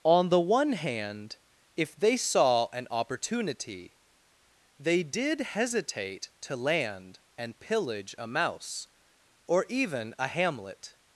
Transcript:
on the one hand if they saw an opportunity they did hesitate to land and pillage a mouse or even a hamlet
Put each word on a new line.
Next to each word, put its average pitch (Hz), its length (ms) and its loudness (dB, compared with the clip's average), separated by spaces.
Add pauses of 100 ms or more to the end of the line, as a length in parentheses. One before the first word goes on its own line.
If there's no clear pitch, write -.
on 175 260 6
the 175 100 8
one 247 340 4
hand 107 640 -6 (400)
if 160 180 -2
they 233 220 4
saw 127 560 4
an 123 160 -8
opportunity 120 1080 -4 (800)
they 170 240 2
did 269 380 -2
hesitate 196 880 -4 (100)
to - 140 -6
land 117 640 -2 (180)
and 117 220 -10
pillage 120 580 -4
a 117 80 -8
mouse 123 600 -4 (580)
or 180 240 2
even 151 480 -2
a 131 100 -2
hamlet 135 680 -4 (200)